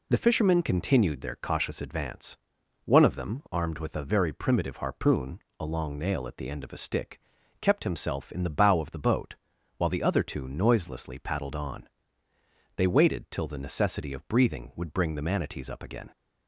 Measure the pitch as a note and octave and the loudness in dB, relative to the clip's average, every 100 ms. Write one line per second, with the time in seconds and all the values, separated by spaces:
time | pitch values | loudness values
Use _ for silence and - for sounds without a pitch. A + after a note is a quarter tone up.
0 | _ - A#3+ A#3 G3+ F3 - F2+ - C3 | _ 2 4 4 4 4 4 0 4 4
1 | F#2 C#2 B1+ A#1+ - D#2+ - - C2+ D#2+ | 4 0 -6 -8 -2 -2 -2 -6 -6 -4
2 | C2+ G1+ - - _ _ _ _ - C#3 | -6 -8 -14 -14 _ _ _ _ 6 8
3 | D3 - C2 C3 - F2 E2+ D#2+ D#2+ D#2 | 8 4 -6 -6 -4 -2 -2 -2 -6 -6
4 | C#2+ G#2 E2+ - - B2 D#2+ - C2+ - | 0 2 2 0 0 2 0 -4 -8 0
5 | C#3+ G2 C2 F2 _ _ D#2 D#2+ D#2 D2 | 2 2 -2 -10 _ _ -4 -2 -2 -2
6 | F2 E2+ B1 - C2 D2 C2 - - - | -2 -2 -6 -8 -8 -6 -8 -10 -4 -4
7 | - - _ _ _ _ - G3+ G2+ E2 | -4 -18 _ _ _ _ 0 0 -2 -2
8 | - C#2 - F2 F2 D2+ G#2 F2 D2+ D#2 | -2 -4 -6 -4 -2 4 4 4 0 -2
9 | A#2+ E2+ - - _ _ _ _ E2+ F2 | 0 0 -4 -20 _ _ _ _ 0 2
10 | D3 F3 - D2+ C2 C#2+ G#2+ A#2 F2+ B1+ | 2 0 -2 -6 -6 0 4 4 0 -10
11 | - C2 - D2 C#2 D2 D2 G#1+ - _ | -10 -10 -6 -4 -4 -6 -6 -8 -14 _
12 | _ _ _ _ _ _ _ - F#2 G#2+ | _ _ _ _ _ _ _ 0 2 4
13 | E3+ B1 - - D#2+ C#2+ C#2 - G2+ - | 2 0 -6 -6 -4 -6 -6 0 0 -2
14 | C#2+ C2+ _ A#2 A#2+ D2 A#1 - E2+ F#2 | -6 -10 _ 2 2 0 -10 -8 -4 0
15 | E2+ D2+ D2+ G2 D2+ C2+ C2 B1 A#1+ A#1+ | 0 0 -2 -2 -4 -8 -8 -10 -10 -12
16 | G1+ _ _ _ | -14 _ _ _